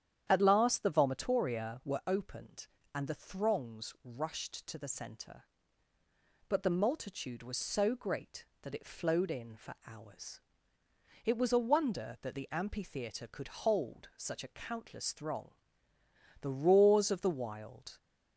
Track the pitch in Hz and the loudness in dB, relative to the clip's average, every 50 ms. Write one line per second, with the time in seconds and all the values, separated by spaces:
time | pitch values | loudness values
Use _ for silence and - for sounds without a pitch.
0 | _ _ _ _ _ - 196 180 196 196 196 214 233 240 - - - 196 151 165 | _ _ _ _ _ 2 4 6 6 6 6 6 6 2 2 0 0 2 4 4
1 | 143 131 131 - - - 254 247 185 131 120 113 110 113 117 131 _ 147 135 - | 4 4 2 -4 -2 0 0 2 2 0 -2 -2 -4 -6 -8 -8 _ -4 -4 -2
2 | _ - 190 202 - - - - - - - - - _ _ _ _ _ - 143 | _ 0 -2 -2 -2 -6 -12 -14 -14 -14 -16 -16 -18 _ _ _ _ _ -6 -6
3 | 139 135 151 - - - - 185 202 220 214 160 123 117 110 110 113 - - _ | -4 -4 -6 -8 -8 -12 -6 0 2 2 2 2 -2 -6 -10 -12 -12 -12 -14 _
4 | _ 123 117 123 151 160 - - - - - - - - - 143 143 135 - - | _ -14 -6 -6 -6 -6 -4 -8 -8 -8 -10 -12 -12 -10 -10 -10 -8 -8 -8 -8
5 | 123 110 113 - - - - 123 - _ _ _ _ _ _ _ _ _ _ _ | -8 -12 -12 -14 -16 -16 -16 -20 -20 _ _ _ _ _ _ _ _ _ _ _
6 | _ _ _ _ _ _ _ _ _ _ 208 185 - 185 175 180 196 233 311 - | _ _ _ _ _ _ _ _ _ _ -2 0 2 2 2 4 2 2 0 -2
7 | - 202 - - - 127 120 113 120 120 127 - - - - 214 202 214 247 247 | -8 -12 -10 -10 -8 -8 -10 -10 -8 -8 -8 -6 -6 -4 0 2 2 2 0 -2
8 | - 202 160 117 - _ - - - _ _ _ - 143 - - - - - - | -2 -4 -4 -4 -4 _ -18 -18 -18 _ _ _ -10 -8 -8 -8 -10 -12 -12 -2
9 | - 165 160 175 190 170 151 123 117 117 113 110 - - - _ - - 113 110 | 0 2 2 2 2 0 -2 -6 -6 -12 -14 -14 -14 -16 -16 _ -16 -16 -16 -16
10 | 107 104 101 - - - - - _ _ _ _ _ _ _ _ _ _ _ _ | -16 -18 -16 -16 -16 -16 -16 -18 _ _ _ _ _ _ _ _ _ _ _ _
11 | _ _ - - _ 214 240 220 254 240 240 240 233 226 277 320 320 254 185 120 | _ _ -20 -2 _ 0 2 2 2 2 2 0 4 4 4 4 4 0 -2 -2
12 | 110 117 123 - - 135 - 139 135 - 139 160 190 208 - 214 185 - - 135 | -6 -8 -10 -6 -8 -6 -6 -6 -8 -4 -4 -4 -4 -4 -4 -6 -8 -6 -8 -8
13 | 120 110 - - 123 - - - 139 - - - - 220 214 185 131 - - - | -8 -6 -8 -10 -12 -12 -10 -10 -10 -10 -10 -2 0 2 2 2 0 -4 -10 -16
14 | - - _ - - - 117 - - - _ - - - 240 233 - - - 113 | -20 -20 _ -12 -8 -8 -8 -8 -10 -14 _ -14 -8 -6 -6 -8 -8 -12 -12 -8
15 | - - - - 147 156 139 110 104 - _ _ _ _ _ _ _ _ _ _ | -8 -8 -8 -6 -6 -4 -4 -4 -6 -12 _ _ _ _ _ _ _ _ _ _
16 | _ _ _ _ _ - - - - 139 135 131 147 175 190 196 202 208 208 208 | _ _ _ _ _ -20 -18 -8 -6 -6 -4 2 6 8 10 10 10 10 8 8
17 | 202 - 202 180 - 190 165 127 123 110 107 107 107 107 120 - - - - - | 6 2 -2 2 2 0 0 0 -4 -6 -6 -10 -12 -14 -16 -16 -16 -18 -18 -18
18 | _ _ _ _ _ _ _ | _ _ _ _ _ _ _